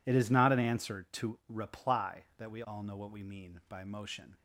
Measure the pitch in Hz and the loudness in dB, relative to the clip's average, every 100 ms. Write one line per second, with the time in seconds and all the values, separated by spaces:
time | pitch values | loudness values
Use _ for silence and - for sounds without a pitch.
0 | - 127 110 127 131 131 117 117 - 101 | 4 4 6 8 8 6 2 0 -4 -8
1 | 90 - 117 117 - 110 104 - - 120 | -10 -6 -6 -6 -10 -8 -8 -4 0 0
2 | 95 - - _ 113 110 110 104 101 101 | 0 -8 -18 _ -10 -10 -8 -8 -8 -8
3 | 101 104 98 98 90 87 _ 95 95 107 | -10 -10 -12 -12 -14 -18 _ -12 -10 -10
4 | 101 - 73 98 | -10 -10 -14 -20